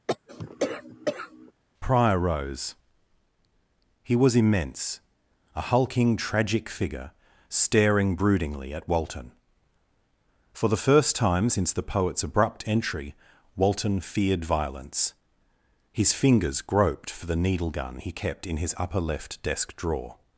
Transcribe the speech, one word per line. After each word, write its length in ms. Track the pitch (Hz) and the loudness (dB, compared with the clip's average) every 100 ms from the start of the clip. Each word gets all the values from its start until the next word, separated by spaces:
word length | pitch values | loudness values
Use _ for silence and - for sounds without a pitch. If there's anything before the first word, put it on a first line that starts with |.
| - - - - - - - - - - - - - - - _ _ _ | -6 -8 -8 -16 -16 -4 -4 -4 -14 -6 -6 -6 -14 -18 -20 _ _ _
Prior 380 | - 127 117 95 | 0 4 4 4
rose. 560 | 90 78 69 67 - - _ _ _ _ _ _ _ _ _ _ _ _ | 2 0 -4 -8 -10 -14 _ _ _ _ _ _ _ _ _ _ _ _
He 140 | - 120 | 0 4
was 180 | 131 | 6
immense, 680 | 117 110 104 69 - - - _ _ _ _ _ | 6 4 4 0 -8 -12 -12 _ _ _ _ _
a 60 | - | -10
hulking 560 | - 123 127 123 120 107 | 0 2 2 2 2 2
tragic 520 | - 107 107 110 - | 0 0 0 -2 -4
figure 440 | - 90 67 65 _ _ _ _ | -6 -4 -4 -12 _ _ _ _
staring 680 | - - 113 104 104 98 85 | -4 2 4 6 4 2 2
broodingly 580 | 101 98 78 71 67 | 4 4 0 -6 -8
at 140 | 71 - | -10 -2
Walton. 420 | 85 76 71 64 _ _ _ _ _ _ _ _ _ _ _ _ | -2 -2 -10 -14 _ _ _ _ _ _ _ _ _ _ _ _
For 160 | - 110 | -2 0
the 140 | 107 | 2
first 320 | - 147 139 | 4 4 4
time 340 | - 107 87 117 | 0 2 2 2
since 280 | 107 90 | 0 -2
the 80 | - | -4
poet's 420 | - 104 90 - | -2 -2 0 -2
abrupt 420 | 82 104 107 - - | -2 2 0 0 -2
entry, 500 | 110 - 80 71 - _ _ _ - | -2 -2 -6 -10 -14 _ _ _ 0
Walton 420 | 98 98 110 98 | 0 0 -2 -4
feared 460 | - - 98 92 80 | -4 -2 0 0 0
violence. 680 | 78 73 67 67 - - _ _ _ _ _ _ _ _ | -2 -2 -8 -10 -6 -6 _ _ _ _ _ _ _ _
His 220 | - 98 | -2 0
fingers 480 | - 135 117 78 67 | 4 4 4 2 -6
groped 480 | - 98 92 67 - | 0 2 2 0 -12
for 160 | - 85 | -12 -4
the 100 | 85 | 0
needle 340 | 92 90 82 | 0 0 -2
gun 280 | 76 65 | -4 -8
he 160 | 64 87 | -8 -10
kept 340 | - 98 - | -6 -6 -6
in 140 | 92 80 | -6 -4
his 160 | 85 - | -4 -4
upper 220 | 90 98 | -4 -2
left 420 | 80 71 - - | -2 -4 -8 -8
desk 360 | 80 71 - - | -6 -4 -6 -6
drawer. 420 | 85 71 62 - _ | -4 -4 -6 -16 _